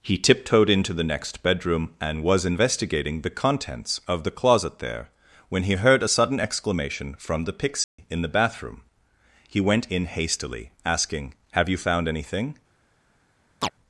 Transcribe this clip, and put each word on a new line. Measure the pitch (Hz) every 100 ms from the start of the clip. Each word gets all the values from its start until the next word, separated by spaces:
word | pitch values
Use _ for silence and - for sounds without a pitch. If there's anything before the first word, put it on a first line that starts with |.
He | - 92
tiptoed | - 127 - 110 104
into | 98 95
the | 85
next | 82 71 - -
bedroom | 90 92 87 82 80 -
and | 78 78
was | 80 95
investigating | 90 87 123 - 101 78 71 80
the | 92
contents | - 135 139 - 62 - - -
of | 87
the | 80
closet | - 127 117 87 -
there, | 64 58 - _ _ - _
when | 95
he | 98
heard | 95 123 131
a | 113
sudden | - 117 135
exclamation | 107 - 110 92 71 - 69 67
from | - 80
the | 82
Pixie | - 147 - - - -
in | 85
the | 82
bathroom. | 101 113 - 60 - _ _ _ _ _ _ _
He | 104
went | 98 107 -
in | 92 87
hastily, | - 80 - 69 60 55 _ 82
asking, | 82 - 78 67 - _
"Have | 92 87
you | 90
found | 92 87 82
anything?" | 78 76 95 131 151 _ _ _ _ _ _ _ _ _ _ 110 _